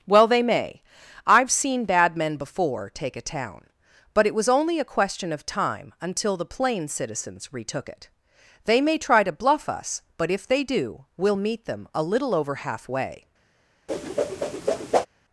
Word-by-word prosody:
Well, 210 +3 +9
they 240 0 +5
may; 230 -3 0 0.4
I've 250 0 +8
seen 255 -4 +2
bad 175 -3 +5
men 155 -2 -2
before 145 - -3
take - - -7
a - - -9
town, - - -8 0.5
but 215 0 +6
it 210 - -2
was 220 +2 +2
only 310 +6 +3
a 275 - -1
question 195 -5 -1
of 150 -1 -7
time 195 -2 -3
until 185 +3 -1
the 175 - -5
plain 230 -5 -2
citizens 105 -8 -7
retook 115 -3 -7
it. - - -17 0.6
They 230 +5 +5
may 315 +1 +3
try 235 -7 +6
to 180 - -2
bluff 280 - +1
us, - - -5 0.2
but 165 +1 -1
if 190 0 -2
they 260 +2 +2
do, 240 - -3
we'll 200 +3 +2
meet 215 +3 -3
them 100 -2 -8
a 155 - 0
little 235 - 0
over 145 -2 -1
halfway. 125 +2 -6
200 Hz, 165 wpm, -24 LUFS, 155-245 Hz, 0.6 s, Well